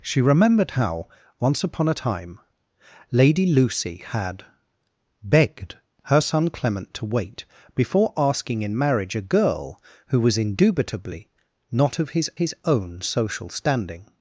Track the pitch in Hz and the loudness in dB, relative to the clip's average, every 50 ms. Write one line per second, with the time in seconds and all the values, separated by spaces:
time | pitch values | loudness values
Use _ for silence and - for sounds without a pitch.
0 | - - - 135 123 135 143 160 208 233 233 220 185 - - 127 120 87 82 82 | -8 -2 0 2 4 4 6 6 6 6 4 4 2 0 0 -2 -2 0 -2 -4
1 | - _ - _ _ _ _ _ 117 135 147 - - 175 - - 160 156 151 - | -8 _ -18 _ _ _ _ _ 0 0 0 0 -4 -6 -2 -2 0 0 0 -2
2 | - 127 101 87 90 87 87 - _ _ _ _ _ _ _ _ _ - - - | -2 -4 -4 -4 -8 -12 -16 -18 _ _ _ _ _ _ _ _ _ -20 -20 -20
3 | - _ - 120 131 143 160 180 190 180 156 135 131 117 - - - 90 85 92 | -10 _ 4 4 6 6 4 2 2 4 4 4 4 2 0 -4 -8 -8 -10 -10
4 | - - - 110 98 92 90 95 - _ _ _ _ _ _ _ _ _ _ _ | -10 -6 -6 -4 -4 -4 -8 -10 -16 _ _ _ _ _ _ _ _ _ _ _
5 | _ _ _ _ 104 101 143 156 147 - _ - 92 - - _ _ _ _ _ | _ _ _ _ -2 2 4 4 4 2 _ -12 -14 -14 -14 _ _ _ _ _
6 | _ - 143 151 151 - - 156 160 170 - - - 120 104 98 95 _ - - | _ 2 2 2 2 2 0 0 0 -2 -2 -2 -2 -2 -2 -4 -8 _ -10 -10
7 | 117 107 113 120 92 92 - - - _ _ _ _ _ _ - 123 - - 190 | -6 -4 -2 -4 -4 -4 -12 -18 -20 _ _ _ _ _ _ -2 -2 2 2 2
8 | 220 214 _ - 147 139 139 - - - 120 110 107 104 104 120 143 147 135 107 | 2 2 _ 0 0 0 0 -2 -4 -6 -4 -4 -4 -4 -2 -2 0 0 0 0
9 | 95 92 - 113 95 95 - 202 220 143 90 78 73 67 - _ _ - - _ | -2 -4 -6 -8 -4 0 2 2 2 2 0 -2 -6 -12 -14 _ _ -20 -20 _
10 | _ _ - 123 113 120 107 110 110 107 101 - 190 220 185 156 - - - 95 | _ _ 0 2 2 2 2 2 -2 -2 2 4 4 4 4 2 -4 -4 -6 -10
11 | 98 - - 165 - _ _ _ _ _ _ _ _ _ 120 117 143 135 - - | -10 -12 -12 -12 -16 _ _ _ _ _ _ _ _ _ 0 2 2 2 2 -4
12 | 160 - - 165 156 - _ - 175 160 - _ _ 170 147 113 92 87 87 90 | -4 -2 -2 -2 -4 -4 _ -4 -4 -4 -4 _ _ 0 0 0 0 -6 -10 -10
13 | - - - 123 113 104 - - 92 87 - - _ 151 139 123 98 85 85 85 | -10 -4 -2 -2 -2 -2 -4 -8 -10 -10 -12 -4 _ -2 0 0 -2 -6 -10 -14
14 | 98 _ _ _ | -16 _ _ _